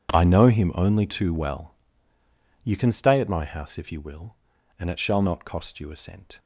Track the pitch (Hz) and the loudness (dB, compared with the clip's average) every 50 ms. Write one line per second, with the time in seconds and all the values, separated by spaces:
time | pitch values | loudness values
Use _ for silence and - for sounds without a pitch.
0 | _ - - 85 87 87 87 98 117 127 113 110 98 85 - - 90 101 104 107 | _ 2 2 4 6 6 8 8 8 6 6 4 2 0 0 0 0 2 2 2
1 | 104 98 - - 107 87 82 80 78 71 69 64 - - _ _ _ _ _ _ | 0 -2 -4 -4 -2 -2 -2 -2 -4 -4 -6 -8 -12 -18 _ _ _ _ _ _
2 | _ _ _ _ _ _ _ _ _ _ _ _ _ 110 101 - - 120 110 - | _ _ _ _ _ _ _ _ _ _ _ _ _ -4 -4 0 0 0 0 2
3 | - 139 139 135 117 - 95 82 76 73 - 80 71 - - - 80 - 82 76 | 2 2 2 2 0 -2 -2 -4 -4 -6 -8 -10 -10 -10 -12 -12 -12 -12 -12 -12
4 | 73 76 73 78 87 110 _ _ _ _ _ _ _ _ _ _ 87 85 85 - | -12 -14 -16 -16 -18 -20 _ _ _ _ _ _ _ _ _ _ -6 -6 -6 -4
5 | - - 104 101 101 92 85 - - - - 82 - - - - 76 76 78 - | -2 0 0 0 2 0 -2 -4 -8 -10 -10 -10 -10 -10 -14 -14 -14 -14 -12 -12
6 | - - 85 95 95 _ - - _ | -14 -14 -16 -20 -20 _ -20 -20 _